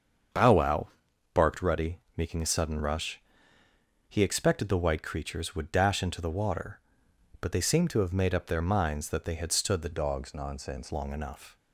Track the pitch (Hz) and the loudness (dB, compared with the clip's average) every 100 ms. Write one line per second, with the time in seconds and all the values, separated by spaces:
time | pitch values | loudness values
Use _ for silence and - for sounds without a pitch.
0 | _ _ _ 92 120 92 71 76 - _ | _ _ _ 4 6 6 4 0 -4 _
1 | _ _ _ - 78 - 90 80 80 87 | _ _ _ 4 4 4 0 0 -2 -6
2 | _ - - 85 82 - 78 78 73 78 | _ -6 -4 -2 -2 -2 -2 -2 -2 -2
3 | - - _ _ _ _ _ _ _ _ | -6 -12 _ _ _ _ _ _ _ _
4 | _ - 95 - 165 165 104 92 85 80 | _ 0 2 4 2 2 0 2 2 0
5 | - 80 - 82 82 78 78 90 98 95 | -2 -6 -6 -6 -6 -6 -2 4 4 4
6 | 92 87 85 87 104 82 - - _ _ | -4 -4 -4 -2 -2 -4 -6 -16 _ _
7 | _ _ _ - 85 92 - 156 175 113 | _ _ _ -8 -2 0 2 2 2 0
8 | 92 95 92 87 - 82 85 104 80 73 | 2 2 2 0 0 -2 2 2 0 -2
9 | - 78 - 78 82 - - 95 85 85 | -4 -6 -4 -6 -2 -2 0 -2 -2 -2
10 | 73 69 69 76 69 69 - 65 - 78 | -2 -2 -6 -8 -8 -8 -8 -10 -6 -6
11 | 69 71 69 76 - _ _ | -4 -6 -8 -10 -20 _ _